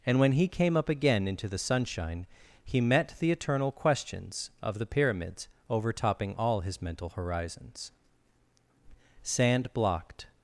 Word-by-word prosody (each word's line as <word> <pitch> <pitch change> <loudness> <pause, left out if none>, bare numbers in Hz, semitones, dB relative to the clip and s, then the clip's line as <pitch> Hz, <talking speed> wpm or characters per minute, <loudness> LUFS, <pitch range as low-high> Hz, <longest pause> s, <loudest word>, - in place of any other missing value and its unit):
And 125 0 +4
when 135 0 +7
he 175 +7 +4
came 175 -2 +2
up 155 0 +2
again 140 -10 +3
into 95 +3 -4
the 95 -1 -6
sunshine 90 -8 -2 0.4
he 130 - 0
met 130 +7 +3
the 165 0 +3
eternal 140 -4 0
questions 150 -1 -1
of 110 -1 -4
the 115 - -2
pyramids, 95 -12 -1 0.2
overtopping 110 -3 -1
all 115 -1 +1
his 95 0 -7
mental 85 -1 -7
horizons. 85 -1 -7 1.3
Sand 125 0 +2
blocked 95 -7 -2
115 Hz, 140 wpm, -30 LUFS, 95-135 Hz, 1.3 s, when